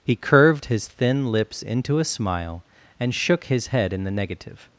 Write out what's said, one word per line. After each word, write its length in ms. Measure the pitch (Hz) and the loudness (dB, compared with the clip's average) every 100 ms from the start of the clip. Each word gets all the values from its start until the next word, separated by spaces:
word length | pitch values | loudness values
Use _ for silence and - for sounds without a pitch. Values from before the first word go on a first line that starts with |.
He 120 | - | -2
curved 500 | 120 - 143 151 147 | -4 4 6 8 4
his 220 | - 113 - | -2 -4 -4
thin 440 | - 123 139 131 | -2 0 0 0
lips 320 | 110 107 - | 0 -2 -6
into 380 | - 117 127 147 | -4 -4 0 -2
a 40 | |
smile 600 | 160 - 101 87 85 85 - _ - _ | -2 -2 -2 -2 -6 -10 -16 _ -20 _
and 140 | 123 | -4
shook 320 | 120 - 175 - | -2 0 -2 0
his 220 | 127 - | -2 0
head 260 | 131 95 | -2 0
in 100 | 92 | -2
the 80 | 95 | -4
negative. 560 | 101 95 87 - - - | -4 -4 -8 -12 -20 -20